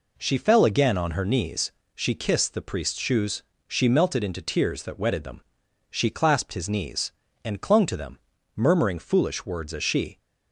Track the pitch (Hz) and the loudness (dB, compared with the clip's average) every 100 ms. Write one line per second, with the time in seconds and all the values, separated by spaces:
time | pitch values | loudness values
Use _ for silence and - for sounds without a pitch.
0 | _ _ - 135 - 226 131 104 139 95 | _ _ -4 0 4 6 6 4 2 2
1 | 85 82 95 127 82 - - _ _ - | 0 0 0 0 -2 -6 -8 _ _ -6
2 | - - - 170 - - - 92 - - | -4 -2 0 0 -2 -6 -6 -4 -4 -4
3 | - 123 104 - _ _ _ - 123 131 | 0 0 0 -6 _ _ _ 0 4 4
4 | 175 - 101 90 - 175 107 78 - - | 2 0 -4 -6 -4 0 0 -2 -10 -4
5 | 107 87 67 60 _ _ _ _ _ - | -2 -2 -6 -14 _ _ _ _ _ -2
6 | 113 - 160 139 - 95 87 104 73 - | -2 2 2 2 -2 -8 -4 -4 -4 -6
7 | - _ _ _ 113 101 - 220 196 80 | -8 _ _ _ -8 -8 4 4 4 -2
8 | 69 - _ _ _ - 123 180 110 87 | -8 -12 _ _ _ 0 2 4 2 -2
9 | - 190 90 - - 85 78 80 - 143 | 0 2 2 -4 -6 -6 -6 -6 -2 -2
10 | 82 - _ _ _ | -2 -10 _ _ _